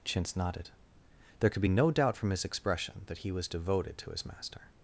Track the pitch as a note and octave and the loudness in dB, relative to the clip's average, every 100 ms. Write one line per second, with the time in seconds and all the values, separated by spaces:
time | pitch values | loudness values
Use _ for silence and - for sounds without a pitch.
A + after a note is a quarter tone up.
0 | - F#2+ E2+ F#2 F2+ E2 - - - - | -2 -2 -2 -2 -2 -4 -10 -16 -20 -20
1 | - - - - G#2+ - G2 F#2+ D#3+ D#3 | -20 -20 -20 2 2 4 4 6 6 6
2 | C3+ - G#2 F#2+ - - G2+ E2+ - F#2+ | 4 2 0 0 -4 -4 -2 -2 -4 -10
3 | F#2+ E2+ G2 F#2 E2+ E2+ E2+ G2 E2 - | -10 -8 -4 -4 -4 -4 0 0 0 -10
4 | - - G#2 - - - - - | -10 -10 -10 -12 -14 -14 -20 -20